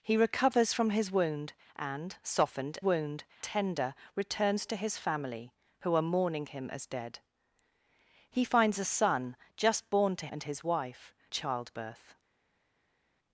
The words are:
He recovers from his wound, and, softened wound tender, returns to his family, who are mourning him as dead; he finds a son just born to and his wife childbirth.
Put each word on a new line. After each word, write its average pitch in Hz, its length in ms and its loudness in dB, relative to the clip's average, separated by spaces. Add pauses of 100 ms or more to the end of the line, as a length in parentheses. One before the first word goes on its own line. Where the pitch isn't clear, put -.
He 220 140 2
recovers 226 560 4
from 226 160 2
his 208 220 0
wound, 156 420 2 (220)
and, 147 480 -6
softened 147 580 0
wound 156 420 0 (160)
tender, 160 540 -2 (220)
returns 202 500 0
to 220 100 -4
his 208 200 -4
family, 131 560 -4 (280)
who 170 140 2
are 160 80 4
mourning 165 440 0
him 131 220 -8
as - 160 -10
dead; 120 360 -10 (1080)
he 254 140 0
finds 220 360 4
a 196 60 -4
son 127 520 0 (180)
just - 340 0
born 202 280 2
to 151 120 -10
and 147 140 -10
his 147 200 -8
wife 147 500 -4 (180)
childbirth. 120 840 -6 (1160)